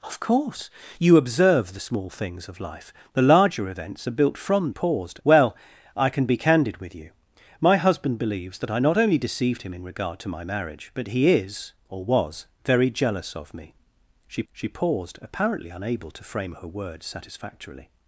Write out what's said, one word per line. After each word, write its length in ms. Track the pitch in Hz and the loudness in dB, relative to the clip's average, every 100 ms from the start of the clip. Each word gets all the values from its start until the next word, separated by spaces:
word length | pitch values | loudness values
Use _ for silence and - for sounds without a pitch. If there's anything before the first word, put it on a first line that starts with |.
"Of 160 | - - | -12 -10
course. 520 | - 247 294 - - - - - | 0 0 0 -8 -16 -18 -20 0
You 180 | 170 | 8
observe 580 | 165 123 117 185 156 92 | 8 8 4 6 6 0
the 60 | 95 | -10
small 300 | - 113 95 | -6 -4 -6
things 400 | - 98 90 - | -8 -8 -8 -14
of 100 | 90 | -12
life. 320 | 90 80 - - - | -12 -12 -20 -20 -4
The 80 | - | 4
larger 480 | 131 170 196 - 95 | 8 8 6 0 -6
events 380 | 90 85 - - | -6 -10 -8 -8
are 100 | 117 | 0
built 200 | 143 - | 0 0
from 340 | - 196 170 | -2 0 0
paused. 500 | - 175 123 87 - | -2 -2 -2 -6 -4
Well, 320 | 143 156 120 - - - _ | 6 6 6 0 -20 -20 _
I 140 | - 135 | -2 -2
can 160 | - | 0
be 120 | 127 120 | 0 2
candid 420 | 160 160 120 - | 4 4 2 -4
with 160 | 90 | -14
you. 160 | 82 76 _ _ _ _ _ | -14 -20 _ _ _ _ _
My 160 | 165 190 | 2 4
husband 420 | 185 165 143 113 | 2 2 -2 -2
believes 400 | 117 98 90 - | -2 -2 -6 -8
that 120 | 107 | -4
I 80 | 113 | 0
not 180 | 139 180 | 2 2
only 220 | 226 151 | 2 2
deceived 440 | 117 - 123 117 | -2 -2 -2 -2
him 100 | 95 | -8
in 100 | 90 | -12
regard 360 | 90 90 92 87 | -12 -6 -8 -6
to 80 | 101 | -8
my 140 | 82 | -8
marriage, 480 | 87 101 85 73 - | -6 -6 -6 -12 -12
but 140 | - 104 | -10 -6
he 200 | 120 151 | 2 2
is, 440 | 156 95 101 - _ _ | 2 -2 -12 -14 _ _
or 160 | 95 | -10
was, 420 | 95 110 78 - - _ | 0 0 0 -8 -20 _
very 260 | - 123 127 | 0 2 2
jealous 460 | 117 127 95 - - | 0 -2 -2 -8 -12
of 180 | 73 | -12
me." 200 | - 78 _ _ _ _ _ _ | -16 -18 _ _ _ _ _ _
She 160 | - - | -10 -10
she 160 | - 107 | -8 -10
paused, 500 | - 175 117 87 - | -4 -2 -2 -6 -14
apparently 480 | - - 214 214 87 | -16 -4 -2 -2 -10
unable 420 | 87 104 117 101 | -8 -6 -6 -8
to 120 | - | -16
frame 340 | - 110 95 82 | -10 -8 -8 -10
her 80 | 87 | -12
words 380 | 95 95 80 - | -10 -10 -10 -12
satisfactorily. 840 | 90 - - 104 _ - 67 - _ | -12 -14 -14 -14 _ -18 -16 -20 _